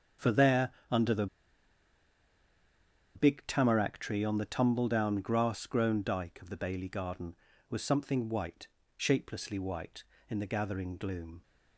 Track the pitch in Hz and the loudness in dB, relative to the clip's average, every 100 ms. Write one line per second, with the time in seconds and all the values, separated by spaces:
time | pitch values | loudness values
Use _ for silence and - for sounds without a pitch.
0 | _ _ 131 110 139 127 127 - _ 120 | _ _ 2 6 6 6 0 -6 _ 2
1 | 113 104 101 _ _ _ _ _ _ _ | 2 2 0 _ _ _ _ _ _ _
2 | _ _ _ _ _ _ _ _ _ _ | _ _ _ _ _ _ _ _ _ _
3 | _ - 147 139 - - 127 113 101 - | _ 4 4 4 -6 2 4 4 2 -4
4 | - 104 107 107 104 - 123 120 120 113 | -6 -2 0 -2 -2 0 2 2 2 2
5 | 107 101 95 117 117 110 - 120 113 107 | 2 0 0 2 2 -2 -4 0 2 0
6 | 101 92 87 - 90 95 92 95 92 101 | 0 -4 -6 -12 -12 -6 -4 -4 -6 -6
7 | 92 90 87 - _ _ _ 110 - 143 | -6 -6 -10 -10 _ _ _ -8 -2 -2
8 | - 135 113 110 85 _ - _ _ - | 0 -4 -2 -4 -4 _ -20 _ _ -8
9 | - 139 - 110 - 98 95 85 - - | 0 0 0 -12 -6 -6 -4 -6 -8 -16
10 | - _ _ 104 101 107 104 95 90 90 | -20 _ _ -6 -2 -4 -2 -4 -4 -6
11 | 98 90 82 85 _ _ _ | -6 -6 -8 -16 _ _ _